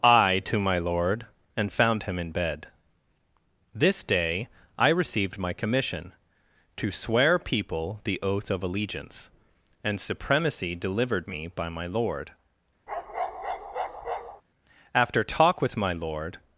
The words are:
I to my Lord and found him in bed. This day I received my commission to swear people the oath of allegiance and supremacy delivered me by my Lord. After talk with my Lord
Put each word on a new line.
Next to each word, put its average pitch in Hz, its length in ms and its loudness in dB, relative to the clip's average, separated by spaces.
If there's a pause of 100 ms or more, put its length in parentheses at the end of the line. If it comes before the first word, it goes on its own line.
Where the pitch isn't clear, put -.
I 104 420 8
to - 140 0
my 95 200 2
Lord 87 480 0 (280)
and 101 160 0
found 113 320 2
him 90 140 -4
in 85 140 -4
bed. 80 360 -2 (1040)
This 156 300 2
day 87 440 0 (300)
I 123 120 6
received 139 480 0
my 90 160 -2
commission 104 600 -4 (640)
to 101 140 -2
swear 135 460 2
people 98 640 -2
the 98 200 -2
oath 98 260 -2
of 95 140 -2
allegiance 95 640 -6 (540)
and 104 180 -2
supremacy 135 760 0
delivered 98 540 -2
me 80 220 -10
by 85 200 -6
my 82 180 -6
Lord. 90 440 -4 (2750)
After 120 280 2
talk - 380 4
with - 160 0
my 98 160 2
Lord 80 460 -4 (200)